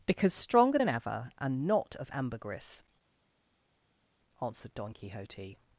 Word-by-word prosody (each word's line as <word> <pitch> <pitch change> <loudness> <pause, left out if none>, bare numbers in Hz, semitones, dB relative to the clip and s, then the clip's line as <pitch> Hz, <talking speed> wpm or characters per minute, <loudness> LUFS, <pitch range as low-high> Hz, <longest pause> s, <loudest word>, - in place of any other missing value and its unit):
"Because 190 0 +5
stronger 250 +8 +5
than 270 -4 +3
ever, 115 +1 -5
and 135 +1 -3
not 210 +1 0
of 130 - -12
ambergris," 120 -6 -7 1.6
answered - - -7
Don 105 +1 -10
Quixote. 100 -1 -13
130 Hz, 115 wpm, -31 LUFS, -, 1.6 s, Because